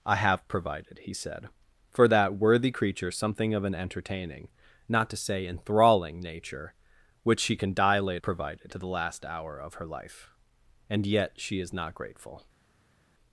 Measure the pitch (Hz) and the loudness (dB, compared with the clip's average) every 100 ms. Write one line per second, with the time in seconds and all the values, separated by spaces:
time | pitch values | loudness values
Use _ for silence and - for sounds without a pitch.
0 | - 98 104 92 _ 98 82 73 - - | 0 2 4 2 _ -6 -4 -10 -12 -16
1 | - 98 - 76 - _ _ _ _ - | -12 -10 -10 -10 -14 _ _ _ _ 6
2 | 120 110 98 98 107 120 127 - 104 92 | 8 8 4 4 4 4 2 0 -2 -2
3 | 90 - 107 104 110 107 98 87 92 98 | -6 -2 -4 -2 -2 0 -2 -4 -6 -8
4 | - 95 87 67 - _ _ _ - 113 | -8 -10 -10 -14 -20 _ _ _ -2 0
5 | 110 104 - 98 92 87 - 107 117 104 | 0 -6 -6 -6 -6 -10 0 8 8 8
6 | 82 82 87 82 - 67 78 _ _ _ | 2 -10 -12 -12 -14 -14 -14 _ _ _
7 | _ _ 113 113 - 110 98 95 98 101 | _ _ 2 2 2 0 0 2 4 4
8 | 98 87 - 85 73 78 - - 92 90 | 0 -4 -4 -4 -8 -10 -14 -12 -6 -6
9 | 85 - 69 82 80 71 76 - 82 73 | -6 -8 -12 -10 -12 -12 -14 -12 -12 -12
10 | 50 - - _ _ _ _ _ _ 107 | -14 -20 -20 _ _ _ _ _ _ -2
11 | 101 104 92 - - 98 90 92 78 - | 0 0 0 -6 -8 -6 -6 -8 -8 -10
12 | 55 - - 67 _ _ _ _ _ _ | -14 -14 -18 -20 _ _ _ _ _ _
13 | _ _ _ | _ _ _